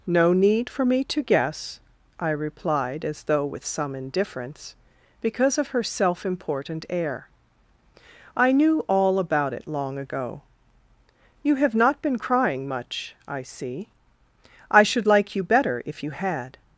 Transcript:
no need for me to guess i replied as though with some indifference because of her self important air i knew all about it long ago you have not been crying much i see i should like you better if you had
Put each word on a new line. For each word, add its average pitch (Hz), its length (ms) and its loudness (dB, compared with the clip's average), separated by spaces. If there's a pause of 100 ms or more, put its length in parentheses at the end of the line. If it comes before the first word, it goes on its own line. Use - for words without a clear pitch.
no 170 260 4
need 208 360 2
for - 140 -4
me 254 200 2
to - 180 -4
guess 156 580 0 (400)
i 165 120 -2
replied 151 720 -2
as 151 180 -6
though 147 220 2
with - 180 -6
some 143 300 -4
indifference 135 800 -6 (460)
because 254 380 0
of 285 80 -2
her 240 160 -2
self - 420 -2
important 160 640 -6
air 165 400 -6 (1040)
i 254 180 4
knew 311 340 4
all 190 320 2
about 147 340 0
it - 140 -10
long 139 320 -6
ago 139 420 -8 (1000)
you 294 140 2
have 262 180 2
not 240 260 4
been 269 160 -2
crying 190 500 0
much - 480 -8 (120)
i 139 160 -8
see 131 460 -10 (840)
i 208 100 10
should 214 260 2
like 208 300 4
you 196 80 -2
better 180 420 2
if - 160 -10
you 147 100 -6
had 143 480 -6 (200)